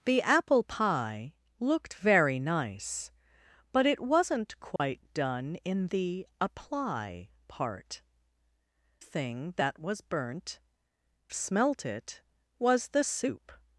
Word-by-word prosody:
The 255 -1 +5
apple 285 -4 +6
pie 130 - -1 0.3
looked 300 +6 0
very 175 -10 +6
nice 100 - -3 0.6
but 260 +1 +5
it 285 -2 +4
wasn't 300 - +2
quite 135 -3 -3
done 135 +1 -2
in 185 +1 -1
the 185 0 -3
apply 180 - -4 0.2
part. - - -7 1.0
Thing 135 +5 -6
that 135 +2 +1
was 200 +5 -4
burnt 160 +1 -6 0.7
smelt 250 +8 +1
it, - - -8 0.4
was 250 -1 +4
the 285 - +3
soup. 280 - -2
185 Hz, 105 wpm, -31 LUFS, -, 1.0 s, apple